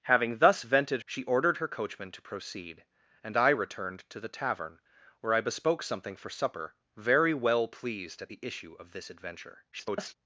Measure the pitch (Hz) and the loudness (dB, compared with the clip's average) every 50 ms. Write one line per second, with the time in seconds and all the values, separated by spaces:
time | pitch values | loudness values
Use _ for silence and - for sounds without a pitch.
0 | _ - 127 120 120 117 120 110 151 185 202 - - 113 131 139 143 - 139 120 | _ 4 4 4 4 0 2 6 6 6 6 4 0 2 2 2 4 2 -4 -4
1 | - - - - 127 123 123 127 147 170 165 - 160 151 - - 107 101 - - | -4 -8 -10 -8 -2 2 2 4 4 2 0 0 -6 -6 -4 -6 -6 -6 -6 -10
2 | 98 92 - - _ - 107 98 - - - 101 87 85 80 76 _ _ _ _ | -12 -12 -12 -16 _ -10 -10 -10 -10 -10 -10 -10 -12 -12 -16 -18 _ _ _ _
3 | _ _ _ _ - 113 107 117 120 139 147 117 98 - - - 98 92 92 92 | _ _ _ _ -12 0 2 6 6 6 6 4 0 -4 -4 -6 -6 -6 -8 -10
4 | - _ - 110 107 110 - - 143 127 110 90 82 80 82 _ _ _ _ _ | -16 _ -12 -10 -10 -10 -8 -4 -2 -2 -2 -2 -6 -10 -10 _ _ _ _ _
5 | - - _ _ - 113 110 113 107 123 - - - 160 170 156 - - 120 95 | -20 -20 _ _ 0 2 2 2 2 0 -4 0 2 2 2 2 -2 -6 -6 -6
6 | - 104 95 - - - - - 143 127 - 82 80 80 _ _ _ _ _ 110 | -6 -10 -10 -10 -10 -12 -4 -2 -4 -2 -2 -6 -10 -10 _ _ _ _ _ -4
7 | 104 120 127 147 165 165 156 135 120 117 120 117 117 113 - - - 123 110 101 | 2 4 6 6 6 4 2 2 4 4 4 4 2 0 -4 -8 -6 -6 -4 -6
8 | 92 82 - - 98 - 107 - - 123 - - - 82 80 - 87 85 90 95 | -8 -10 -10 -12 -12 -12 -12 -10 -8 -8 -8 -10 -12 -14 -16 -16 -18 -12 -12 -12
9 | - - 87 82 - 87 87 - - - - - _ _ - - - - 101 - | -10 -10 -16 -10 -10 -10 -10 -10 -14 -16 -18 -20 _ _ -16 -8 -4 -2 -2 -2
10 | - - - _ _ | -4 -8 -14 _ _